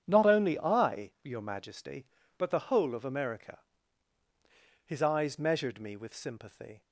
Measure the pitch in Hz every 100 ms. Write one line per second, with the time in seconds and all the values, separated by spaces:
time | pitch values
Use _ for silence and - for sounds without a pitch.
0 | - 208 208 214 196 151 160 233 165 107
1 | 101 _ 139 120 104 98 104 - - 69
2 | - _ _ _ 180 165 - 247 151 117
3 | 131 139 131 113 - - _ _ _ _
4 | _ _ _ _ _ _ _ _ _ 147
5 | 151 156 151 131 156 160 135 107 107 104
6 | 110 - 139 113 107 - 113 107 _